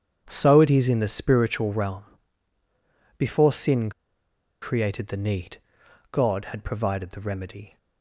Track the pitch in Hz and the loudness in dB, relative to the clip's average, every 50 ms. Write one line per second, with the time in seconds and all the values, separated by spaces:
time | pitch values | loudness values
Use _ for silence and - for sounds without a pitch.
0 | _ _ _ _ _ - - - - 143 143 151 160 147 139 135 123 127 123 113 | _ _ _ _ _ -8 -6 0 4 6 8 8 8 6 4 2 4 2 0 0
1 | 107 104 - - - - 135 120 117 110 - - 113 107 101 110 101 98 92 92 | 0 -2 -4 -4 2 2 4 4 4 0 -2 -4 -4 -4 -2 -4 -4 -6 -6 -12
2 | - _ _ _ _ _ _ _ _ _ _ _ _ _ _ _ _ _ _ _ | -16 _ _ _ _ _ _ _ _ _ _ _ _ _ _ _ _ _ _ _
3 | _ _ _ _ 135 120 - - 151 151 131 - - - 135 120 113 107 - _ | _ _ _ _ -6 -2 2 4 4 4 4 2 0 0 0 0 -2 -4 -8 _
4 | _ _ _ _ _ _ _ _ _ _ _ _ - - 123 120 107 104 - - | _ _ _ _ _ _ _ _ _ _ _ _ -8 -4 -2 -2 -2 -2 -4 -6
5 | 107 - - 98 98 107 101 92 85 - - - _ _ _ _ _ _ - _ | -8 -8 -6 -4 -4 -2 -4 -4 -6 -12 -18 -20 _ _ _ _ _ _ -20 _
6 | _ _ - 147 127 113 95 101 98 - - 107 - - 117 104 113 101 98 98 | _ _ -2 0 0 0 0 -2 -6 -8 -12 -12 -8 -10 -6 -4 -4 -4 -4 -4
7 | 92 90 - 90 98 104 98 95 95 87 - 101 104 - _ _ _ _ _ _ | -8 -10 -14 -10 -8 -8 -8 -8 -10 -12 -14 -18 -18 -20 _ _ _ _ _ _